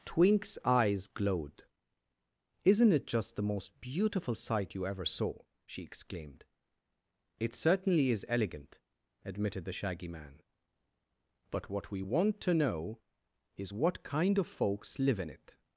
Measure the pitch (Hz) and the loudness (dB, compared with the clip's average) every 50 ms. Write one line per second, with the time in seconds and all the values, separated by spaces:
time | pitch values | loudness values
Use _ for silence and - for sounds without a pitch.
0 | _ - - 165 175 196 214 202 - - - - - 123 127 123 113 104 101 98 | _ -2 4 6 6 6 6 4 2 -2 -6 -2 2 4 4 4 4 4 2 0
1 | 92 - _ - 101 101 95 85 76 71 - - - _ _ _ _ _ _ _ | -2 -8 _ 0 2 2 2 0 -2 -6 -10 -18 -20 _ _ _ _ _ _ _
2 | _ _ _ _ _ _ _ _ _ _ _ _ _ 185 208 208 240 220 175 135 | _ _ _ _ _ _ _ _ _ _ _ _ _ 4 6 8 6 6 6 4
3 | - - - 113 107 - - - 104 104 104 101 - - _ _ - 123 131 170 | 2 0 0 0 0 0 -4 -2 -2 0 -2 -2 -6 -10 _ _ -12 -8 -4 -2
4 | 202 107 - - - - 113 - - - 117 107 - - - 95 90 95 101 95 | -2 0 0 -2 -2 -2 -4 -4 -2 -2 -2 -2 -2 -2 -4 -4 -4 -4 -4 -4
5 | 90 - - - 113 90 - - - _ _ _ _ - - - 87 - - - | -4 -4 -2 0 -2 -2 -2 -6 -16 _ _ _ _ -14 -12 -12 -10 -10 -12 -12
6 | - _ 98 87 78 73 69 76 - _ _ _ _ _ _ _ _ _ _ _ | -10 _ -10 -10 -10 -12 -14 -18 -20 _ _ _ _ _ _ _ _ _ _ _
7 | _ _ _ _ _ _ _ _ 113 117 - - - 160 185 185 190 196 180 160 | _ _ _ _ _ _ _ _ -4 -4 -4 0 2 2 2 4 2 2 2 4
8 | 139 127 117 101 95 - 117 123 110 87 - 76 69 - - _ _ _ _ _ | 4 2 2 0 -2 -2 0 0 0 0 -2 -10 -14 -16 -20 _ _ _ _ _
9 | _ _ _ _ _ 98 92 101 104 101 - 98 85 95 87 - - 95 90 82 | _ _ _ _ _ -8 -4 -2 -2 -2 -2 -4 -6 -6 -6 -4 -4 -4 -4 -6
10 | 87 85 82 78 78 71 71 76 _ _ _ _ _ _ _ _ _ _ _ _ | -8 -10 -10 -10 -12 -14 -18 -20 _ _ _ _ _ _ _ _ _ _ _ _
11 | _ _ _ _ _ _ _ _ _ _ - 95 - - 98 98 - - 101 95 | _ _ _ _ _ _ _ _ _ _ -6 -6 -4 -4 -4 -4 -4 -4 -6 -6
12 | 95 95 113 156 196 214 208 - - 185 175 160 151 123 90 78 82 95 117 - | -4 0 0 2 2 0 0 0 -2 0 2 2 2 2 0 -2 -4 -6 -8 -10
13 | _ _ _ _ _ _ _ _ _ _ _ - 101 92 101 104 139 175 180 - | _ _ _ _ _ _ _ _ _ _ _ -10 -8 -6 -4 0 0 -2 -2 -4
14 | _ - 139 151 170 196 202 196 175 - - - 117 101 101 104 - - - - | _ -4 -2 0 2 2 2 0 0 -2 -4 -2 0 0 0 -2 -6 -12 -4 0
15 | 135 135 117 92 87 78 67 - _ - - _ _ _ _ | 0 0 2 0 -4 -8 -8 -14 _ -20 -20 _ _ _ _